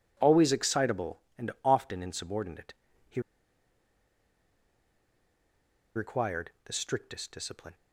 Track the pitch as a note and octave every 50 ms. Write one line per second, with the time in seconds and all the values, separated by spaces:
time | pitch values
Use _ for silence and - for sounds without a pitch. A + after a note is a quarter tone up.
0 | _ _ _ _ C3 D3 D#3 E3+ D#3+ C3+ C3+ - - - - C#3+ C3+ A#2 G#2+ F#2
1 | F2+ D#2 - _ _ _ _ - A#2+ G#2+ - _ - C3 C3+ - - - G2 F2+
2 | F2+ F2+ F2 - F2+ E2+ G2+ G#2+ G#2 F2+ D#2 - - - - _ _ _ _ _
3 | _ _ - B2+ A#2+ _ _ _ _ _ _ _ _ _ _ _ _ _ _ _
4 | _ _ _ _ _ _ _ _ _ _ _ _ _ _ _ _ _ _ _ _
5 | _ _ _ _ _ _ _ _ _ _ _ _ _ _ _ _ _ _ _ A2+
6 | G#2 - - C3 A#2 G2+ F2 E2+ F2 - _ _ _ - - - - - - -
7 | - _ - - - - - - - - - - - E2 F2 _ _ _